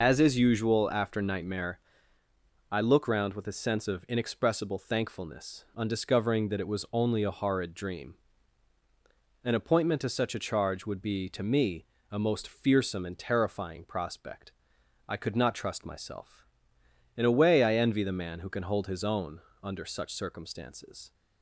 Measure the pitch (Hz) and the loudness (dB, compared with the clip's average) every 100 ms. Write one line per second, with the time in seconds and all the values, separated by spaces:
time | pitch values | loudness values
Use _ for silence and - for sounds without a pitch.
0 | 120 131 156 123 123 110 113 110 104 104 | 4 6 6 6 4 6 4 4 4 0
1 | 98 107 98 95 87 92 90 87 _ _ | -2 -2 -2 -4 -4 -4 -6 -8 _ _
2 | _ _ _ _ _ _ _ 104 113 143 | _ _ _ _ _ _ _ -2 4 4
3 | 135 107 101 101 104 - 120 107 107 92 | 4 0 0 -4 -8 -6 -2 -2 -2 -6
4 | - 120 113 - 120 107 101 98 - 113 | -2 -4 -4 0 0 0 -6 -6 -2 -2
5 | 110 - 85 67 - - _ - 113 110 | -2 -6 -12 -12 -16 -18 _ -6 -2 -2
6 | - 123 110 113 107 101 92 104 - 117 | 4 4 4 2 0 -2 -2 -4 -2 0
7 | 120 113 104 - 101 95 87 85 101 87 | 2 2 0 -2 -2 -2 -4 -6 -8 -6
8 | 67 - _ _ _ _ _ _ _ _ | -10 -18 _ _ _ _ _ _ _ _
9 | _ _ _ _ 120 113 - 165 165 151 | _ _ _ _ -2 -2 2 2 4 0
10 | 127 - 120 110 - 110 98 95 - 98 | -2 -2 -2 -4 -2 0 0 -2 -6 -4
11 | 104 98 92 - 104 139 113 82 _ _ | -2 -4 -4 -6 0 2 2 -2 _ _
12 | _ 104 107 107 - - 135 135 - 101 | _ -2 -2 -2 -6 -2 4 4 4 -6
13 | 87 90 - 120 107 - 87 82 - 92 | -8 -10 -2 0 0 -4 -10 -10 -8 -6
14 | 85 - - - - _ _ _ _ _ | -6 -8 -14 -16 -20 _ _ _ _ _
15 | - 104 117 107 120 - 98 - 82 76 | -10 -6 -2 2 0 0 -6 -6 -12 -14
16 | - - - - _ _ _ _ _ _ | -12 -14 -14 -20 _ _ _ _ _ _
17 | _ - 120 120 165 160 113 113 117 104 | _ 0 4 6 6 8 6 4 2 2
18 | 98 92 85 82 90 98 87 104 95 92 | 0 -2 -4 -8 -8 -6 -2 -2 -2 -4
19 | 104 107 82 78 _ _ 101 95 78 - | -2 -2 -4 -12 _ _ -8 -8 -8 -8
20 | 87 - 95 - 82 - 65 - - - | -8 -6 -8 -8 -12 -12 -14 -16 -18 -20
21 | - _ _ _ | -20 _ _ _